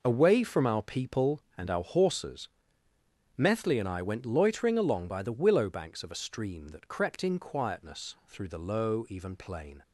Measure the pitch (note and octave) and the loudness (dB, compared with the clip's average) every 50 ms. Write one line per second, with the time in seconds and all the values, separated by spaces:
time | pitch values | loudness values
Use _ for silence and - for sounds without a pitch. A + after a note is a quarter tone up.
0 | - B2+ A#2 B2 D#3 F3+ G#3+ B3+ A#3 - - F3 C3+ A#2+ G#2+ G#2+ - - - C3 | 2 2 6 6 8 8 8 6 4 2 2 2 2 4 2 0 -2 -2 -6 -6
1 | C3 B2+ - C3 C3 C#3 D3+ D3 _ _ _ - F2+ F#2 F2+ F2 E2+ - - E3 | -6 -2 0 2 2 2 0 -2 _ _ _ -8 -4 -2 -2 -2 -2 0 4 4
2 | F#3+ F3+ - - - C#2+ B1+ - - - _ _ _ _ _ _ _ _ _ _ | 4 4 4 -2 -8 -8 -10 -12 -16 -18 _ _ _ _ _ _ _ _ _ _
3 | _ _ _ _ _ _ _ - B2+ F#3 A3+ A3+ - - C#3+ A2+ G2 F#2+ F2+ F2+ | _ _ _ _ _ _ _ 2 4 4 4 2 0 0 0 2 0 0 -2 -2
4 | F2+ G2 G#2 A#2+ C3 A#2 A2+ D3+ G3 A3 A3 - - A#3 A3+ A3+ G#3 D#3 A2 F2+ | -2 -2 -4 -4 -2 0 2 4 4 4 2 2 0 2 2 2 2 2 0 0
5 | F2 F2 F#2+ F#2+ G2 A#2 A2+ A#2 E3+ G#3+ G#3 D3 G#2+ F#2+ - F2 D#2+ E2 - - | -2 -4 -4 -4 -4 -4 -4 2 4 4 4 4 2 0 -4 -8 -10 -10 -12 -12
6 | - E2 E2+ - - - - - A2 G2 F2+ D#2+ D2 D2 D#2 - - _ - - | -12 -10 -10 -10 -8 -8 -6 -6 -6 -6 -6 -8 -12 -14 -16 -16 -14 _ -2 -2
7 | G3+ F3 - - - F#3 F3+ F3+ - - - C#3+ B2+ G#2+ F2+ - - D#2 - - | -2 -2 -2 -4 -2 -2 -2 -4 -6 -6 -4 -2 -2 -2 -4 -6 -8 -14 -14 -12
8 | - - - _ _ _ - - G2+ F2 - E2 E2+ F#2 G#2+ A2 A2+ A2 A2 A2+ | -12 -14 -14 _ _ _ -10 -8 -8 -8 -6 -8 -4 -2 -2 0 0 0 0 -2
9 | A2+ - G2+ F#2 E2+ F#2+ F#2+ - - - F2+ D#2+ D2+ C#2+ C#2+ C#2 - _ | -2 -6 -10 -8 -8 -8 -10 -10 -10 -10 -10 -10 -10 -12 -16 -18 -20 _